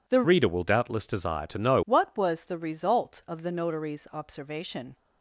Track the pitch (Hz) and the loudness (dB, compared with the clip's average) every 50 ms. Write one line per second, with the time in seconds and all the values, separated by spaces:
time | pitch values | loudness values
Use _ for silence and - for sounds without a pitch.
0 | _ _ 254 262 240 160 185 175 120 95 82 90 87 - 101 117 120 - 110 107 | _ _ 2 4 6 6 6 6 6 4 2 0 2 4 4 2 2 0 -4 -6
1 | - - 120 98 - 87 80 76 76 - - 98 107 123 135 107 - - 247 320 | -4 -4 -6 -4 -2 -2 -2 -2 -6 -6 -6 -2 2 4 4 4 4 4 2 2
2 | 392 - _ 226 196 175 165 160 - - 185 165 170 160 156 160 175 185 233 233 | 2 0 _ -2 0 0 -2 -4 -6 -10 -8 -6 -6 -8 -8 -4 0 2 2 2
3 | 139 - - - _ - 170 165 165 175 175 170 170 170 160 156 156 156 147 147 | 0 -4 -12 -20 _ -12 -12 -8 -6 -6 -4 -2 -4 -4 -4 -4 -6 -6 -8 -10
4 | - - - 156 151 - - - 139 143 151 156 - - - 151 120 131 135 _ | -12 -12 -12 -12 -12 -12 -14 -14 -12 -10 -8 -8 -8 -8 -8 -8 -10 -10 -16 _
5 | _ _ _ _ | _ _ _ _